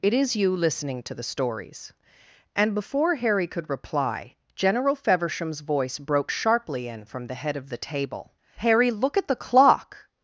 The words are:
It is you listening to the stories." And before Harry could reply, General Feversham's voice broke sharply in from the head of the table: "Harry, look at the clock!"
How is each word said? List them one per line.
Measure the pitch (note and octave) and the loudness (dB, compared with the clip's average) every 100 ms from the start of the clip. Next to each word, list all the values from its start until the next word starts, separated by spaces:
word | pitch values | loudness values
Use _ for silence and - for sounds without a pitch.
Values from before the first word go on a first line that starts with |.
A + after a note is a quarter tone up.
It | G3+ | 2
is | B3 C4+ | 2 0
you | G#3 F#3+ F#3 | 2 0 2
listening | E3+ - C#3+ B2+ | 0 0 -6 -6
to | - | -8
the | A#2+ A#2 | -10 -8
stories." | - B2+ A2 F2+ - - _ _ _ - _ _ | -2 -2 -2 -10 -16 -20 _ _ _ -20 _ _
And | - G#3+ | 0 0
before | G3+ - C#4 E4 C#4+ | 0 -2 0 0 0
Harry | A3+ G3+ | 0 0
could | F3 F3 D#3 | -2 -6 -6
reply, | C3+ - D3 C3 G2+ A2+ _ _ | -8 -2 -2 0 -2 -10 _ _
General | - F#3+ A3 C#4 | 0 0 2 0
Feversham's | C#4+ - F3+ E3+ - D#3+ D3+ | 0 2 2 2 -4 -6 -6
voice | D3+ D3 C3 - | -2 0 0 -4
broke | C#3+ C#3+ C#3 | 0 0 0
sharply | - A3+ A#3 - C3 A#2+ | -2 2 0 0 -6 -6
in | A2+ | -10
from | G#2+ B2+ A#2+ | -10 -10 -8
the | |
head | B2 D3 C#3+ | -6 -4 -6
of | C3+ | -8
the | B2 | -10
table: | - D3 C#3 G#2 - _ _ - | -6 -4 -4 -6 -12 _ _ -2
"Harry, | A#3 A3+ B3 | 2 4 4
look | G#3 C4+ G4 | 2 0 0
at | - | 0
the | B3+ | -6
clock!" | - B3 C#4 - - - - _ | 4 8 8 6 0 -20 -20 _